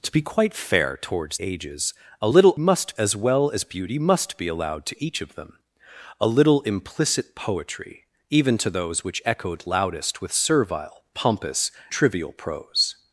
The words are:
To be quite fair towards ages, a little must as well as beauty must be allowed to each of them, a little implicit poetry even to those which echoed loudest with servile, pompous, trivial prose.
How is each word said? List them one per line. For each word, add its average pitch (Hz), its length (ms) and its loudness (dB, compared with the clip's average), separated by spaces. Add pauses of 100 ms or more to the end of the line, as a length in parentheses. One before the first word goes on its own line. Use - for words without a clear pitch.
To - 80 -6
be 156 100 2
quite 214 320 0
fair 69 440 0
towards 80 440 -6
ages, 78 520 -6 (280)
a 107 80 2
little 175 320 8
must 170 380 0
as 107 220 0
well 131 360 2
as 104 120 -4
beauty 95 360 -6
must 170 380 0
be 85 100 -4
allowed 78 400 -4
to - 160 -8
each - 180 -6
of 76 140 -12
them, - 220 -14 (600)
a 110 80 4
little 143 340 6
implicit - 720 -2
poetry - 720 -8 (260)
even 135 260 4
to 107 120 -2
those 85 340 -4
which - 220 -6
echoed 95 400 -4
loudest 90 560 -2
with 92 100 -8
servile, 90 720 0 (100)
pompous, - 560 0 (200)
trivial 92 420 0
prose. - 640 -4 (160)